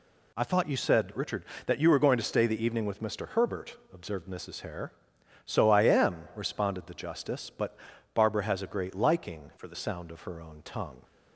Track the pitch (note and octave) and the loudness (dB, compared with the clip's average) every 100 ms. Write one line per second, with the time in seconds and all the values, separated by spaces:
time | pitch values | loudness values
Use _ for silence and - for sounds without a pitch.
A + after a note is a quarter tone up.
0 | _ _ _ - B2 F3+ D#3 C3 - A#2+ | _ _ _ -4 0 0 0 -2 4 4
1 | G2+ A2 D3 G2+ - - - B2 D#3+ C#3+ | 4 -6 -4 -4 -6 -8 -2 2 4 6
2 | C#3+ B2 - B2+ A#2 G#2+ A2+ A#2 G#2 G2 | 6 4 2 2 2 2 0 0 -4 -4
3 | A2 - E2+ - A#3 F2 - - _ - | -8 -8 -4 0 0 -2 -10 -16 _ -16
4 | F2 G2 E2+ F#2 - - F2 D#2 C3+ _ | -6 -6 -4 -10 -10 -12 -10 -8 -8 _
5 | _ _ _ - - - A2 G#2 A2+ G#3+ | _ _ _ -20 -2 4 6 6 6 4
6 | D3+ E2 E2+ - G2 - G2+ F#2 F2 F2 | 2 -2 -12 -10 -8 -2 -2 -2 -10 -10
7 | F2 D#2+ - B2+ - - G#2 - - - | -10 -8 -8 -8 -10 -6 -6 -6 -20 -20
8 | _ - A2 G#2 G2 F#2+ F#2+ G2+ F#2 F#2 | _ 2 4 4 -2 -4 -2 -4 -4 0
9 | B2 F3 - D#2+ D2 - F2+ E2 - F2+ | 2 2 -4 -12 -14 0 0 0 -4 -6
10 | E2+ E2 - E2 E2 D#2 - A#2+ D#2+ B1+ | -8 -10 -10 -10 -10 -14 -8 -6 -6 -8
11 | - _ _ | -20 _ _